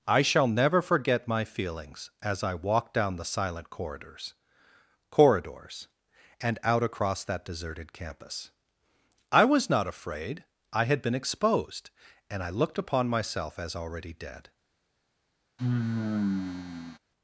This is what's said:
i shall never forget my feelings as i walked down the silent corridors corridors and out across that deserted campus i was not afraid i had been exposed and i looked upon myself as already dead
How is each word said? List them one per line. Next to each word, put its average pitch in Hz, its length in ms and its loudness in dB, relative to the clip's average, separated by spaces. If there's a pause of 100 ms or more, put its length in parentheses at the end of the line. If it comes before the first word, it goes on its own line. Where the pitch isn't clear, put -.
i 120 160 4
shall 143 240 4
never 139 340 4
forget 131 460 2
my 113 180 0
feelings 80 640 -8 (140)
as 101 200 -2
i 92 120 -2
walked 98 400 0
down 101 200 0
the 85 100 -8
silent 87 440 -4
corridors 76 640 -10 (800)
corridors 90 760 4 (500)
and 117 240 -2
out 117 180 2
across 101 440 -2
that 92 180 -6
deserted 82 480 -10
campus - 600 -14 (760)
i 160 140 8
was 277 260 4
not 113 160 2
afraid 85 600 -8 (260)
i 113 140 2
had 131 160 2
been 117 120 0
exposed 135 760 -2 (400)
and 98 120 -6
i 87 80 -4
looked 113 280 0
upon 123 320 0
myself 101 500 -2
as 85 160 -6
already 82 380 -8
dead 69 380 -14 (2750)